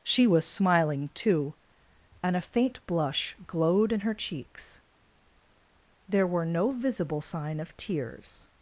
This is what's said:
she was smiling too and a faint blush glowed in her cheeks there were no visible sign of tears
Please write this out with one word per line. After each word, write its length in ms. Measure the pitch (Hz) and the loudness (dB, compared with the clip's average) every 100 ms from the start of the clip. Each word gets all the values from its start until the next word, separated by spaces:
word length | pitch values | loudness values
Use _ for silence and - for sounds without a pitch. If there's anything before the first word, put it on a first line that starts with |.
she 240 | - - 240 | 0 4 6
was 180 | 165 | 6
smiling 640 | - - 190 170 156 143 143 | 2 2 4 4 4 -2 -4
too 420 | - - 165 143 - _ _ _ _ _ - | -2 2 2 0 -8 _ _ _ _ _ -6
and 120 | 180 | -2
a 60 | 180 | -2
faint 380 | - 233 254 - | -2 0 0 -2
blush 500 | - 165 147 - - - 180 | -4 -2 0 -2 -6 -10 -6
glowed 460 | 160 160 190 214 | 0 2 4 2
in 100 | 220 | 0
her 120 | 208 | -2
cheeks 680 | 214 - 151 - - - - _ _ _ _ _ _ _ _ _ _ _ _ - | -4 -6 -8 -10 -12 -12 -14 _ _ _ _ _ _ _ _ _ _ _ _ 0
there 180 | 202 185 | 2 2
were 200 | 175 165 | 0 0
no 240 | 165 220 | 0 0
visible 520 | 254 262 214 156 151 | 0 -2 -2 -4 -4
sign 400 | - 165 147 156 | -4 -6 -6 -6
of 160 | 165 - | -8 -10
tears 720 | - 165 117 123 - - - _ | -4 -4 -4 -10 -12 -14 -14 _